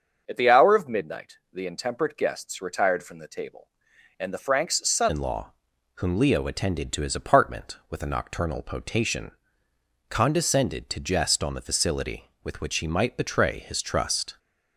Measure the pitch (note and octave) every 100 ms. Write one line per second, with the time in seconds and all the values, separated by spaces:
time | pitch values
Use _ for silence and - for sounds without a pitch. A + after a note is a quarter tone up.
0 | _ _ - A2+ A#2+ B2 F3 G#3+ C#3+ A2
1 | D#2+ - - - _ F#2 F#2 F2 B2 A#2+
2 | D3+ - F2 C2+ - - F#2 - G2 F2+
3 | - E2+ D#2 - C#2+ - _ _ _ _
4 | _ _ F#2+ F#2 - C3+ E3 - - -
5 | A#3 D2+ C2+ A1 - _ _ _ _ -
6 | F#2 F2+ C#3+ E2+ C#2 - F#2+ D#2+ C2+ -
7 | D2 - - C3+ - A#2+ - - _ -
8 | D2 B1+ - - E2 C2 - C2 - A2+
9 | - C2 G#1+ _ _ _ _ _ _ _
10 | _ - B2+ D#3 - C3+ A2 B1 - -
11 | C#2+ F2+ D2 - D2+ C2+ - - E2+ C#2+
12 | B1+ A1 - _ - - D2+ - D#2+ E2+
13 | A#2+ - - - E2+ G#1+ - - - D#2
14 | - - - - _ _ _